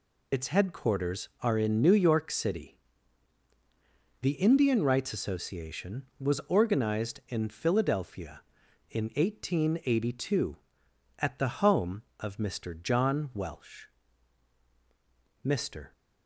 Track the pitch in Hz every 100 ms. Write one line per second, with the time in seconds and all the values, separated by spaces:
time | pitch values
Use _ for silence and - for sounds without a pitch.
0 | _ _ _ 127 - 180 196 - 120 98
1 | 87 95 - _ 120 110 110 107 147 208
2 | 175 156 156 - 107 82 69 _ _ _
3 | _ _ _ _ _ _ _ _ _ _
4 | _ _ 135 143 196 277 277 247 143 131
5 | 131 107 - 90 - 90 80 - 90 117
6 | - _ 135 147 - 185 220 170 110 107
7 | 113 - _ 117 110 - 165 202 170 101
8 | 90 - 80 - _ _ _ _ _ 117
9 | 110 - 196 214 - 170 156 160 - 113
10 | 117 - - 196 92 71 _ _ _ _
11 | _ - 143 - 127 - 202 165 87 98
12 | _ - 107 98 104 - 90 82 85 123
13 | 131 143 147 107 87 76 - - - _
14 | _ _ _ _ _ _ _ _ _ _
15 | _ _ _ _ 131 135 - 78 69 _
16 | _ _